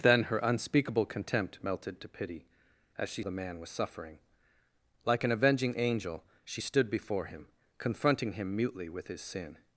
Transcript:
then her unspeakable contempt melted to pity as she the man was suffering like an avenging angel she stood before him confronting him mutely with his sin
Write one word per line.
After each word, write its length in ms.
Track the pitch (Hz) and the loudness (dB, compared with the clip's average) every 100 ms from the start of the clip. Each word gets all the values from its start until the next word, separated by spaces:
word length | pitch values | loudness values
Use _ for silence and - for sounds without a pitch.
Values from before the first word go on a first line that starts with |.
then 220 | 127 120 | 8 8
her 140 | 110 110 | 4 2
unspeakable 680 | 117 120 - 147 135 113 | 2 0 2 2 4 0
contempt 540 | 101 104 - 117 92 - | 0 -4 0 0 -2 -4
melted 400 | 98 92 - 92 | -4 -2 -6 -10
to 60 | - | -14
pity 400 | - 92 82 - _ _ _ _ - | -8 -6 -6 -14 _ _ _ _ -8
as 100 | 104 | -6
she 140 | - | -4
the 120 | 98 | -6
man 260 | 95 92 85 | -4 -6 -8
was 120 | 82 | -10
suffering 500 | - 104 - 82 78 _ _ _ _ _ _ _ _ - | -4 -4 -4 -12 -16 _ _ _ _ _ _ _ _ 0
like 180 | 120 | 2
an 80 | 120 | 2
avenging 420 | 113 135 135 127 120 | 6 6 6 0 0
angel 480 | 120 113 98 80 _ _ | 0 0 -2 -10 _ _
she 180 | - - | -12 -10
stood 300 | - 139 117 | 0 2 2
before 360 | 104 - 98 82 | -2 -2 -4 -4
him 220 | 78 65 _ _ _ | -10 -16 _ _ _
confronting 560 | 123 107 147 135 117 | -4 2 2 2 -2
him 220 | 92 95 101 | -4 -4 0
mutely 340 | 120 92 82 | -2 -2 -8
with 180 | 90 - | -8 -8
his 140 | 90 | -10
sin 360 | - 95 80 - _ | -8 -8 -8 -14 _